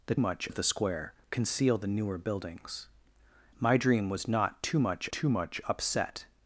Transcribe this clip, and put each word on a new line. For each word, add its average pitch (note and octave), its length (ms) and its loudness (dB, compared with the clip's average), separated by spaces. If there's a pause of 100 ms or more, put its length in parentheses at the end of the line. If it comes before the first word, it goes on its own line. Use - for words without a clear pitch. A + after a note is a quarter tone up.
The A#2+ 120 0
much F#2+ 300 0
of - 80 -10
the - 80 -4
square E2+ 520 -2 (160)
conceal B2 460 0
the G2+ 100 -4
newer G2+ 300 -2
buildings, F2+ 720 -8 (720)
my A#2+ 180 6
dream A#2 320 4
was F#2+ 180 -2
not A2 340 0
too - 180 0
much F#2 320 0
too - 180 -2
much F2+ 360 -2
upset. - 600 -4 (180)